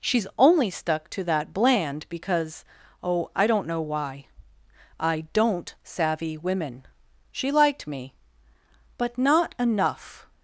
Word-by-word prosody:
She's 240 -6 +1
only 275 - +7
stuck 155 -3 -3
to 190 - -4
that 155 -3 -1
Bland 190 - +2
because 170 -2 -3 0.4
oh, 175 -1 -1
I 195 - +4
don't 215 -6 +1
know 165 -1 -2
why. 145 -3 -5 0.7
I 160 -1 -1
don't 215 -5 +1
savvy 155 -1 -2
women. 155 -7 -4 0.5
She 270 +2 -2
liked 295 - +4
me. 135 -3 -8 0.8
But 240 0 -3
not 300 +6 +4
enough. 225 -5 -1
175 Hz, 125 wpm, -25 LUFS, 155-235 Hz, 0.8 s, only